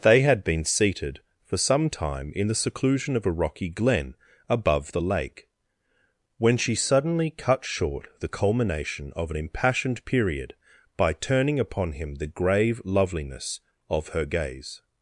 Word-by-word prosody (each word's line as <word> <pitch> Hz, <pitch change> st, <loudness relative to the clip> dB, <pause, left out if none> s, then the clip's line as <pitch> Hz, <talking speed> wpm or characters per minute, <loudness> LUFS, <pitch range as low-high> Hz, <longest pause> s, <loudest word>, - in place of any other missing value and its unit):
They 110 Hz, +4 st, +9 dB
had 135 Hz, -8 st, +5 dB
been 80 Hz, -3 st, 0 dB
seated 100 Hz, +2 st, +1 dB, 0.2 s
for -, -, -3 dB
some 145 Hz, +4 st, +4 dB
time 75 Hz, -, -5 dB
in 100 Hz, +2 st, 0 dB
the 110 Hz, 0 st, +2 dB
seclusion 135 Hz, +1 st, 0 dB
of 115 Hz, -, -1 dB
a -, -, +3 dB
rocky 85 Hz, +2 st, -3 dB
glen 90 Hz, -, +1 dB, 0.3 s
above 75 Hz, -11 st, +1 dB
the 85 Hz, -, -2 dB
lake, 95 Hz, +3 st, -3 dB, 0.9 s
when 115 Hz, +1 st, +5 dB
she 115 Hz, -1 st, +1 dB
suddenly 160 Hz, +8 st, +2 dB
cut 130 Hz, -4 st, +1 dB
short 70 Hz, -, -3 dB
the -, -, -4 dB
culmination 95 Hz, -, -1 dB
of 80 Hz, -1 st, -4 dB
an -, -, -5 dB
impassioned 125 Hz, -, -1 dB
period 95 Hz, -, -1 dB, 0.4 s
by -, -, +3 dB
turning 135 Hz, +2 st, +1 dB
upon 95 Hz, -, -2 dB
him 75 Hz, -1 st, -9 dB
the 75 Hz, +2 st, -6 dB
grave 100 Hz, +8 st, +2 dB
loveliness 90 Hz, -9 st, -2 dB, 0.3 s
of -, -, -2 dB
her -, -, -1 dB
gaze. 65 Hz, 0 st, -5 dB
100 Hz, 150 wpm, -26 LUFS, 80-125 Hz, 0.9 s, They